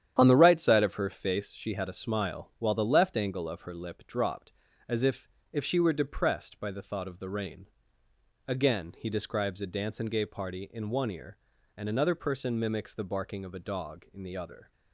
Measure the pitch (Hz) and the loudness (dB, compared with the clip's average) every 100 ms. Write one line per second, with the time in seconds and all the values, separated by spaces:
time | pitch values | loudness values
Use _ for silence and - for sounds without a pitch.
0 | _ - 131 127 170 175 - 110 101 - | _ 6 8 10 10 8 6 6 6 0
1 | 98 - 98 95 - - 113 104 95 - | -4 -2 -2 -2 -4 -8 -6 -4 -4 -6
2 | - 110 95 80 - _ 113 107 107 151 | -4 -2 -2 -6 -12 _ 0 0 4 4
3 | 185 113 101 90 82 82 - 85 87 85 | 4 0 -2 -2 -6 -6 -10 -8 -10 -10
4 | - 123 104 55 - _ _ _ - 117 | -8 -2 -2 -2 -14 _ _ _ -4 0
5 | 135 127 _ _ _ 156 - 175 170 147 | 0 0 _ _ _ -6 0 2 2 2
6 | 139 - 165 87 - - 104 98 - 101 | -4 0 0 -2 -8 -8 -8 -8 -6 -6
7 | 92 90 95 101 95 76 95 _ _ _ | -6 -8 -6 -4 -6 -10 -20 _ _ _
8 | _ _ _ _ - 131 139 107 85 - | _ _ _ _ -6 0 2 0 -4 -8
9 | 117 104 - 110 101 92 98 98 104 - | -4 -4 -2 -2 -2 -4 -6 -4 -4 -4
10 | 113 110 107 - 95 92 95 113 107 127 | -4 -2 -4 -6 -8 -8 -10 -8 -4 -2
11 | 123 85 67 - _ _ _ - 107 113 | -2 -6 -12 -20 _ _ _ -8 -4 0
12 | 156 170 147 135 127 117 113 110 - - | 0 0 -4 -4 -2 -2 0 -2 -6 -10
13 | 95 98 95 101 95 92 92 95 78 82 | -4 -4 -6 -8 -8 -10 -6 -6 -6 -12
14 | - 98 92 90 82 - - _ _ | -18 -12 -8 -8 -8 -14 -20 _ _